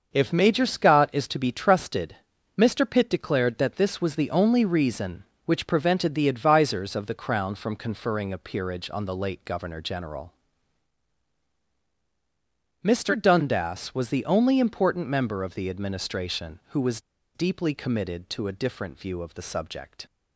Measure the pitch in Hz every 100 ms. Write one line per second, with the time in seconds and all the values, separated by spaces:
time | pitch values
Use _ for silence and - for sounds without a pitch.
0 | _ 139 135 170 208 226 254 - 185 147
1 | 147 143 - 139 127 - - 185 - 98
2 | 82 - _ _ _ - 233 - 269 254
3 | 240 175 - 143 123 113 135 - 196 -
4 | 170 143 147 156 214 240 208 170 131 104
5 | 95 90 - _ - 165 - 160 165 185
6 | 170 147 143 120 156 156 151 98 98 107
7 | 104 113 - 110 95 101 107 107 117 107
8 | 120 107 98 92 - 110 90 90 - 101
9 | 98 92 98 87 - 87 87 80 80 92
10 | 82 73 76 _ _ _ _ _ _ _
11 | _ _ _ _ _ _ _ _ _ _
12 | _ _ _ _ _ _ _ _ 185 240
13 | - 277 190 175 143 107 85 90 - 131
14 | 123 139 135 196 247 269 247 - 185 180
15 | 135 139 120 101 95 107 92 92 98 95
16 | - 101 90 - 82 78 _ 151 127 113
17 | _ _ _ - 175 185 165 143 135 113
18 | 90 87 90 - 101 98 127 - 95 65
19 | 95 87 85 - - 85 80 71 67 -
20 | - _ _